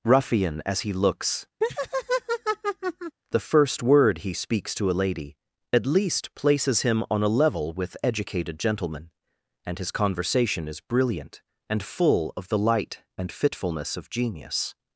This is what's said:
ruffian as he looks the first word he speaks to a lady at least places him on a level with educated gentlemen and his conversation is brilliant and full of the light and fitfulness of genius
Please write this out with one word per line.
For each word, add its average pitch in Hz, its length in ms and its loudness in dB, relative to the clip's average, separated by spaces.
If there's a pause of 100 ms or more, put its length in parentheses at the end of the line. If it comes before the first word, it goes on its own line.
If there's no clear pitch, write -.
ruffian 107 600 2
as 95 160 -2
he 104 120 -4
looks 92 520 0 (1800)
the - 100 0
first - 420 2
word 123 380 6
he 90 140 -4
speaks - 400 -4
to 98 160 0
a 90 100 2
lady 82 380 -4 (340)
at 113 140 2
least 175 480 -2
places 143 480 2
him 113 280 2
on 104 140 2
a 104 60 4
level 110 420 2
with 90 320 -6
educated 92 560 -2
gentlemen 82 500 -2 (560)
and 90 120 -4
his 90 120 -6
conversation 98 800 0
is 76 140 -10
brilliant 117 580 -2 (300)
and 107 120 0
full 107 540 2
of 92 140 -10
the 107 80 2
light 110 460 0 (140)
and 92 140 -6
fitfulness 85 640 -2
of 82 140 -10
genius 104 640 -6 (220)